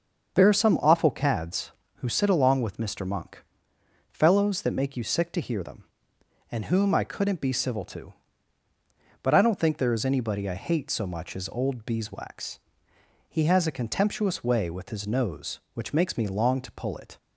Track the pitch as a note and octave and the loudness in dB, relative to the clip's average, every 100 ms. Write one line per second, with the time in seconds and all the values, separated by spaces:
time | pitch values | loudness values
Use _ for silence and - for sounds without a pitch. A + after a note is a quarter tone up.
0 | _ _ _ - G3 G3+ A3 F3 D3 D#3+ | _ _ _ 6 6 6 4 4 4 6
1 | D3+ - D3 G2+ E2 - - _ _ _ | 4 2 0 0 -2 -8 -12 _ _ _
2 | B2 - G3+ F3 C3 C3+ A2+ - A2 - | -4 0 2 4 4 2 0 -2 -6 -4
3 | F#2+ G2 - - _ _ _ _ _ _ | -4 -4 -6 -18 _ _ _ _ _ _
4 | _ _ D#3 G3 G3+ F#3+ B2 A#2 C#3 B2 | _ _ 4 4 2 0 -2 -2 -2 -4
5 | A2 - E3+ - G#2+ A2 E2 - - _ | -4 -2 -2 -4 -4 -4 -4 -12 -20 _
6 | _ _ _ _ _ A#2 F#2+ F#3 G3+ D3+ | _ _ _ _ _ -6 0 2 2 2
7 | G#2 - G3+ F3+ C3 A#2+ D3+ A2 F2+ E2+ | 0 -2 -2 0 -2 -2 -2 -4 -6 -12
8 | C#2 - _ _ _ _ _ _ _ _ | -14 -20 _ _ _ _ _ _ _ _
9 | _ _ C3 D3+ A3+ G3+ D#3+ D3+ B2 A2+ | _ _ 2 4 4 2 0 2 0 2
10 | C3 C3+ A2+ G2+ G2 F2+ - E3 - - | 0 0 0 -2 -2 -4 -2 -2 -2 -6
11 | F#2+ E2+ E2+ F#2+ F2+ A#2+ C3+ B2 - A2+ | -4 -4 -6 -8 -6 -2 -2 -2 -4 -4
12 | G#2+ - - - - - _ _ _ _ | -4 -10 -12 -12 -14 -14 _ _ _ _
13 | _ _ _ - D#3 F#3 D#3+ - A#2 - | _ _ _ -2 2 2 2 -4 -4 0
14 | G#3 - G3+ - A#2+ A#2+ F2 F2 - G#2 | -2 0 -2 -2 0 0 0 -4 -6 -6
15 | G2+ B2 A2 D2 - - _ - - D3+ | -2 0 -2 -4 -10 -14 _ -8 -2 -2
16 | F3+ - G#2 G2 A#2+ C3 - - A2 D#2+ | 0 -2 -2 0 0 0 -6 -8 -6 -6
17 | - - _ | -12 -20 _